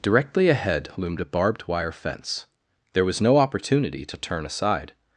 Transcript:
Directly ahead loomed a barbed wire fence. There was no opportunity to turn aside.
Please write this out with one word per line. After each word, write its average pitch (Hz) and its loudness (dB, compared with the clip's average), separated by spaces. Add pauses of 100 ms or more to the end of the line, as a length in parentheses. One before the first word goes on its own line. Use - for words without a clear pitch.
Directly 143 2
ahead 101 0
loomed 85 -4
a 87 -4
barbed - -2
wire 85 -2
fence. - -8 (480)
There 92 4
was 92 -2
no 120 6
opportunity 131 0
to - -12
turn 80 -6
aside. 92 -2 (220)